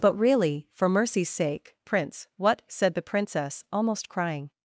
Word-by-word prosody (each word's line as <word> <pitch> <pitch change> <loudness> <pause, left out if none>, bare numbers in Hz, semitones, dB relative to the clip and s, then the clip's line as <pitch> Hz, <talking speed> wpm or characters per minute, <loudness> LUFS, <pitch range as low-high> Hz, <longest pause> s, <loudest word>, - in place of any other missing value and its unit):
"But, 200 -2 +5
really, 175 - +3
for 185 - +2
mercy's 200 -2 +2
sake, 175 - -3
prince, - - -2
what?" 210 +5 +3
said 190 -4 +1
the 175 - -2
princess, 165 -7 -3
almost 215 +1 -1
crying. 160 -6 -4
190 Hz, 150 wpm, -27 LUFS, 160-210 Hz, -, But